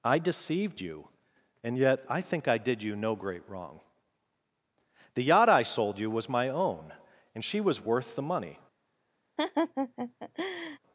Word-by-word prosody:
I 130 +5 +4
deceived 180 - -1
you, 80 -4 -11 0.5
and 120 +2 -3
yet 130 0 +4
I 175 - -1
think 175 -5 -4
I 115 - +5
did 115 0 -2
you 105 -1 -4
no 110 +1 -1
great 95 -3 -8
wrong. 95 -4 -13 1.3
The 125 - -1
yacht 170 - +8
I - - +8
sold 105 -1 -1
you 110 +1 -2
was 115 +2 -3
my 125 0 +1
own, 130 - -2 0.4
and 110 - -8
she 210 - -1
was 200 - +1
worth 115 +3 -1
the - - -4
money. 175 +6 -4
125 Hz, 150 wpm, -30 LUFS, 105-165 Hz, 1.3 s, yacht